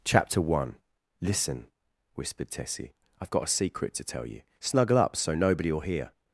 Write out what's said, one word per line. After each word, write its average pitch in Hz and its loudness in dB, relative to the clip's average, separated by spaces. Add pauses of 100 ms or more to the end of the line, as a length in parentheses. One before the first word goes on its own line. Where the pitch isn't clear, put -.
CHAPTER - 4
one 78 0 (440)
"Listen," 71 -2 (480)
whispered - -8
Tessie, - -10 (280)
"I've 95 -10
got - -2
a - -2
secret - -2
to - -8
tell 62 -8
you; 55 -12 (180)
snuggle 123 2
up - 4
so - -2
nobody'll 82 2
hear!" 78 -4 (200)